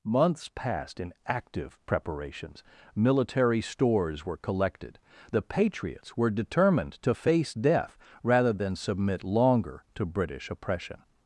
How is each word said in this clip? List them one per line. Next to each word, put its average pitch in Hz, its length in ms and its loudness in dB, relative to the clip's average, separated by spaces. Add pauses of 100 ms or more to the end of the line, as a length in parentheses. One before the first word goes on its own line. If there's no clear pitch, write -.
Months 139 520 2
passed 92 440 -6
in 87 140 -8 (140)
active - 580 -8
preparations. 73 760 -6 (320)
Military 120 640 2
stores 92 640 0
were 82 120 -6
collected. 95 600 -4 (360)
The 104 100 2
patriots - 720 -4
were 117 140 2
determined 113 640 2 (100)
to 123 120 2
face 165 420 0
death 131 420 0 (260)
rather 123 300 4
than 95 240 -2
submit 98 460 -2
longer 110 600 2 (100)
to 110 100 -4
British 82 460 -4
oppression. - 480 -6 (260)